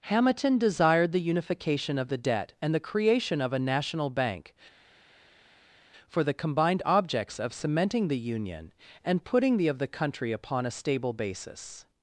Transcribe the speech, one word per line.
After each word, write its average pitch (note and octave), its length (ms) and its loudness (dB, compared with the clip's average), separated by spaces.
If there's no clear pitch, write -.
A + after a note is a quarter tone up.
Hamilton B3 520 2
desired E3+ 540 4
the F3+ 100 0
unification E3 760 -2
of B2+ 80 -4
the C3+ 100 -2
debt A#2 420 -2
and D#3 140 0
the D#3+ 60 2
creation G#3+ 600 0
of B2+ 140 0
a C3+ 60 0
national C#3 500 0
bank, B2 460 -4
for E3+ 140 -2
the C#3+ 120 0
combined D#3+ 500 0
objects D#3+ 560 0
of A#2+ 140 -4
cementing F3+ 540 0
the C#3 120 0
Union G2+ 540 -6
and F3+ 180 0
putting B3 320 2
the F3 120 2
of C#3 100 -2
the C3 100 -2
country C#3 440 -4
upon B2 340 -4
a A#2+ 40 -2
stable B2+ 440 -2
basis. - 720 -10